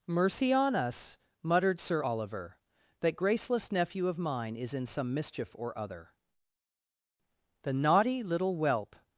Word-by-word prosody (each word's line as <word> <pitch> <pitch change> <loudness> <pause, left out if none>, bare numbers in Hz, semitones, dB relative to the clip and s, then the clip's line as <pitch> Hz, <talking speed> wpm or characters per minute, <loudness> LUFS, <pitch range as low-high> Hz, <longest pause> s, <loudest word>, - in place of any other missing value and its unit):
"Mercy 190 +9 +2
on 270 0 +4
us!" 120 -1 -3 0.2
muttered 180 +2 +3
Sir 165 -4 -1
Oliver; 105 - -5 0.4
"that 165 -1 +1
graceless 220 +3 0
nephew 180 0 0
of 180 -2 -1
mine 125 -10 -3
is 120 +2 -7
in 130 -2 -4
some 125 +1 -4
mischief 150 +1 -4
or 120 +1 -6
other. 95 -6 -9 1.5
The 135 - -3
naughty 200 - +4
little 185 0 0
whelp!" 145 -10 0
165 Hz, 135 wpm, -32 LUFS, 125-190 Hz, 1.5 s, on